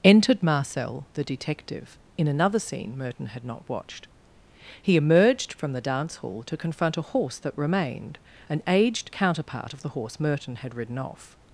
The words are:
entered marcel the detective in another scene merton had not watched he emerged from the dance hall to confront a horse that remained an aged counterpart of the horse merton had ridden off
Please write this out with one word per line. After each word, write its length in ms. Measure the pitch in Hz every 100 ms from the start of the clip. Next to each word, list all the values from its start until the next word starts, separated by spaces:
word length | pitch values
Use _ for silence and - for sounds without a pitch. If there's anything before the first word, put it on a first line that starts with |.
entered 380 | 190 214 208 247
marcel 680 | 170 147 143 143 117 131 139
the 100 | -
detective 760 | 139 131 - 151 - - - - _ -
in 100 | 151
another 300 | 143 190 214
scene 400 | - 135 - 131
merton 300 | 131 - -
had 180 | 123
not 240 | 120 113 -
watched 380 | 113 - - - _ _ - _ - - -
he 140 | -
emerged 580 | 170 151 165 220 254 -
from 200 | - 147
the 80 | 127
dance 360 | 135 131 160 -
hall 240 | 117 101
to 140 | 117 160
confront 400 | 165 156 165 160
a 60 |
horse 340 | 151 - 135 -
that 180 | 151 -
remained 600 | 147 190 143 - - 151 - - -
an 140 | 156
aged 460 | - 190 233 226 -
counterpart 640 | - 190 160 - 123 -
of 80 | 139
the 80 | 147
horse 280 | 139 113 -
merton 380 | 151 143 - 117
had 180 | 127
ridden 240 | 120 113 127
off 400 | 135 - - - -